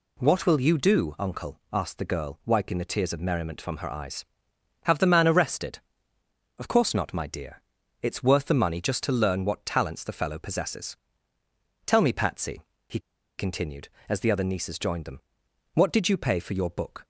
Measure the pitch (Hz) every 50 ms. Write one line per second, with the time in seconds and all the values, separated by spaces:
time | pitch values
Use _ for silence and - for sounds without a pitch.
0 | _ _ _ - 123 135 180 185 - 180 160 135 127 151 170 143 - 190 214 165
1 | 90 76 76 - 101 95 85 - - 73 71 _ _ _ - 104 90 - - -
2 | 98 82 92 82 76 71 - _ _ 110 113 107 98 - 95 90 87 - - 107
3 | 95 87 - 76 85 92 87 85 82 80 78 - - - 82 73 85 - - 76
4 | 71 69 - - - _ _ _ _ _ _ _ _ _ _ _ _ - 160 147
5 | 185 180 180 170 165 165 160 180 160 - - - - 67 - - _ _ _ _
6 | _ _ _ _ _ _ _ _ _ _ _ - - - - 240 240 - - 101
7 | 78 - - 85 76 73 - 73 69 65 - - _ _ _ _ _ _ _ _
8 | - 120 - - - 127 139 143 - - 156 131 101 85 82 87 92 - 127 -
9 | - - 131 120 110 98 92 95 95 98 - _ _ - - 135 110 80 - -
10 | - - - - 92 76 78 78 - - 90 - 82 - - - - - - _
11 | _ _ _ _ _ _ _ _ _ _ _ _ _ _ _ _ _ - - 226
12 | 185 131 107 - 113 87 - - - - - 78 _ _ _ _ _ _ - -
13 | _ _ _ _ _ _ _ - - 92 - - 92 78 71 69 - - _ _
14 | - - 104 98 - 113 104 95 95 95 95 90 - - 82 - - 98 87 85
15 | 76 - 65 - _ _ _ _ _ _ _ _ _ _ _ 151 185 170 - 226
16 | 180 - 202 180 - 135 98 87 - - 98 95 90 85 - - 85 - _ -
17 | -